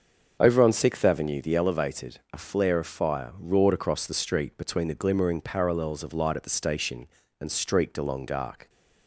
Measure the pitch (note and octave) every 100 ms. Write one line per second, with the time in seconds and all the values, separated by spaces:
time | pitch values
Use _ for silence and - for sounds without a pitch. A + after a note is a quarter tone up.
0 | _ _ _ _ A#2+ A#2+ A#2+ A2 B2 -
1 | G2 D2+ D2+ C#2+ D#2 E2 F#2 D#2 D2 -
2 | B1 - _ - - G2 F#2+ E2+ D#2+ -
3 | D#2+ C#2+ A#1+ F2 E2+ G2 G2 F#2 - D2+
4 | - D#2 - E2 C2+ - - F2+ E2 D2+
5 | F#2+ G2 F2+ E2 - F#2+ F2+ E2+ D#2 D2+
6 | D#2 D#2+ D#2+ D2 - - E2+ D2+ - A#1+
7 | B1 _ _ _ D#2 - - F#2+ E2 -
8 | C#2+ C2+ C2 C#2 A#1+ - - _ _ _